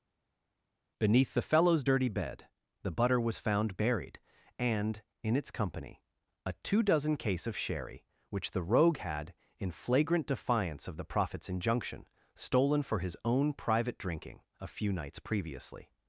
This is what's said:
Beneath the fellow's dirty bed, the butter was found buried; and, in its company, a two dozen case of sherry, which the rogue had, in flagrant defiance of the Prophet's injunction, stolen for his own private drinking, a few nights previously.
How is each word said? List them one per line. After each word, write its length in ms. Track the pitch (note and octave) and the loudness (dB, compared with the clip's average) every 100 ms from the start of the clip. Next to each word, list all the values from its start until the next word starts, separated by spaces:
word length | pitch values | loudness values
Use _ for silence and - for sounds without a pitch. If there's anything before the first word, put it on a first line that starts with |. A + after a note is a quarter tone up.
| _ _ _ _ _ _ _ _ _ _ | _ _ _ _ _ _ _ _ _ _
Beneath 360 | G#2 A#2+ C3+ | 4 4 4
the 80 | C#3 | 0
fellow's 420 | - D#3 F3 E3 | 2 4 6 4
dirty 280 | B2+ C3+ B2+ | 2 2 2
bed, 400 | G2 D2 A1+ - _ _ _ | 0 -4 -8 -18 _ _ _
the 80 | G2 | -6
butter 280 | E2 A#2+ B2+ | 0 2 4
was 200 | A#2 G#2+ | 2 -2
found 360 | A2+ G#2 G#2+ | 0 0 0
buried; 440 | F#2+ A2 A2 C#2 - _ _ _ - | 0 0 0 -4 -14 _ _ _ -4
and, 420 | B2 G#2+ G#2+ G#2+ _ _ | -2 0 -2 -4 _ _
in 120 | A2 | 0
its 140 | B2+ - | 0 -2
company, 540 | - G2 - B1 G#1 _ _ _ _ | -4 -4 -4 -10 -16 _ _ _ _
a 80 | F#2+ - | -8 -6
two 220 | - G#3 | 0 2
dozen 340 | G#3 D#3 D3+ D3+ | 4 2 2 0
case 300 | A2 F2+ A#2 | 0 0 -2
of 100 | G#2 | -4
sherry, 480 | - D#2+ A#1+ A1+ _ _ _ | -4 -4 -6 -12 _ _ _
which 200 | G2+ - | -6 -2
the 120 | F#2+ | -4
rogue 340 | E2+ A#2+ E3+ D#3+ | 2 4 4 2
had, 380 | F2 D2+ D#2 - _ _ | -4 -6 -6 -14 _ _
in 100 | F#2 | -6
flagrant 560 | - - B2+ D3+ E3+ - | -4 0 2 4 0 0
defiance 600 | C3 - A#2 F2+ D2 - | -4 0 0 0 -4 -8
of 100 | D#2+ | -8
the 60 | |
Prophet's 440 | E2 G#2+ F#2+ - - | -4 -2 0 -4 -6
injunction, 600 | F#2 A2 A#2 - - - _ _ | -2 0 0 -2 -12 -16 _ _
stolen 480 | - - B2+ C#3 D3 | -10 0 2 4 2
for 160 | C#3 G2+ | 2 -2
his 180 | F2+ - | -2 -2
own 300 | A#2 B2+ D3 | 0 2 2
private 460 | C#3 - A2+ A2+ - | 0 0 0 0 -4
drinking, 420 | F#2+ D#2+ C2 G#1 _ _ | -4 -4 -8 -16 _ _
a 60 | - | -12
few 260 | - G#2 | -4 -2
nights 280 | F#2 D2 - | 0 -4 -8
previously. 720 | - G#2+ E2 C2+ - G1+ - _ | -4 -4 -4 -8 -10 -12 -16 _